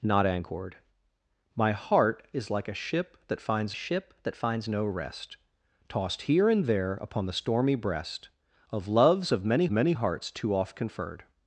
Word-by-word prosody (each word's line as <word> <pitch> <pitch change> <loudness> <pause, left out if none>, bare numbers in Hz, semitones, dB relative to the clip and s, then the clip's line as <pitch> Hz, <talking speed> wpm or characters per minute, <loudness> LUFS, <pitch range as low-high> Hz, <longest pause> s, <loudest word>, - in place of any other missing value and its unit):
NOT 100 -2 +4
ANCHORED 90 -3 -3 0.8
My 110 -2 +3
heart 100 - +3
is - - -5
like 105 -1 -2
a 105 - -5
ship 170 - -3
that - - -4
finds 110 -2 -1
ship 180 - -4
that - - -4
finds 115 -1 -2
no 105 -1 -1
rest, 95 -5 -6 0.5
Tossed 95 -4 -3
here 175 +9 +5
and 215 -5 +4
there 95 -4 +1
upon 105 - -4
the 95 - -4
stormy 125 +6 +2
breast 100 - -5 0.4
Of 105 -3 -5
loves 170 - +6
of 95 - +2
many 120 +12 +4
many 170 - +4
hearts - - -2
too 110 -4 -2
oft 95 0 -1
conferred. 115 -2 -7
110 Hz, 165 wpm, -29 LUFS, 100-130 Hz, 0.8 s, loves